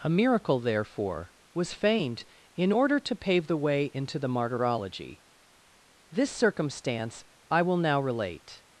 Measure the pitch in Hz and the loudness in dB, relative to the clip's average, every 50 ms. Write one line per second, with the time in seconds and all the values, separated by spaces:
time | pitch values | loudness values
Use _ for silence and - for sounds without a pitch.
0 | - 156 165 185 233 262 247 208 - - 143 123 117 120 110 107 107 - - - | 2 2 4 4 4 4 4 2 2 2 0 2 2 2 0 0 0 -2 -4 -4
1 | 104 95 85 76 92 - - _ _ _ _ 170 180 - - - - 208 220 220 | -2 -2 -2 -6 -8 -12 -16 _ _ _ _ -4 -4 -4 -4 0 0 2 2 2
2 | 165 123 117 - - - - - - _ _ - 180 190 202 233 269 277 285 285 | 0 -4 -6 -8 -12 -18 -20 -20 -20 _ _ 0 0 2 4 4 4 2 2 0
3 | - - 240 - - 196 180 180 160 147 170 151 143 147 143 143 147 135 - 135 | 0 -4 -6 -4 0 2 2 2 2 2 -2 0 2 2 2 2 0 -2 -2 -6
4 | 135 - - 151 135 127 127 123 120 117 123 117 123 120 120 117 101 95 - - | -6 -4 -4 -4 -2 -2 0 0 0 0 0 0 0 0 0 0 -2 -6 -8 -10
5 | 78 64 - - _ _ _ _ _ _ _ _ _ _ _ _ _ _ _ _ | -12 -14 -14 -18 _ _ _ _ _ _ _ _ _ _ _ _ _ _ _ _
6 | _ _ 160 202 277 269 - - 233 208 - - 160 143 - - - 135 120 113 | _ _ -2 -2 -2 -2 0 2 2 2 2 0 -4 -4 -4 -6 -6 -4 -4 -4
7 | 113 117 - - - - _ _ _ _ 147 170 175 180 180 175 170 156 143 139 | -6 -6 -8 -14 -20 -20 _ _ _ _ 0 2 2 2 2 2 2 2 2 2
8 | 139 135 120 113 104 90 85 69 _ - - - - _ _ _ | 0 0 -2 -2 -2 -4 -6 -10 _ -20 -20 -20 -20 _ _ _